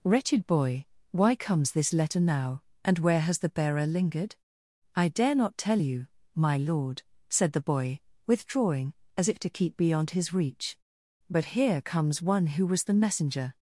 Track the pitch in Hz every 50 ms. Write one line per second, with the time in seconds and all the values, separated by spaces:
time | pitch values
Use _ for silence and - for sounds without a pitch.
0 | _ 185 208 262 - - 302 226 175 - 175 151 135 131 127 135 139 _ - -
1 | _ _ - 170 196 226 254 - - - 190 156 143 - - 160 147 - - 160
2 | 160 156 - 180 175 170 151 139 131 131 131 139 _ - - _ _ 196 185 170
3 | 160 175 170 160 156 170 175 - - 160 _ - 151 147 147 147 151 151 165 180
4 | 185 165 156 151 185 220 - _ _ _ _ _ _ _ _ _ _ _ _ 180
5 | 175 170 - - 233 277 294 269 240 196 - - - 196 220 214 151 135 127 123
6 | 127 - _ - - _ _ 160 156 151 143 139 139 156 170 151 139 131 127 -
7 | _ _ - - _ _ - - 196 156 - 156 139 - 147 135 127 127 131 147
8 | _ - - _ _ - 240 233 - - - 269 240 185 147 135 131 139 - _
9 | - - _ - 180 214 - - - 175 - - 185 165 - - 170 165 160 156
10 | 156 151 - 185 170 - 175 190 160 135 - _ - - - _ _ _ _ _
11 | _ _ _ _ _ _ 180 165 156 - - 233 277 254 185 143 - - - 165
12 | 156 151 147 - 170 180 196 202 175 156 143 160 190 175 185 180 - - 202 208
13 | 220 208 - - 160 143 - 139 131 131 - _ _ _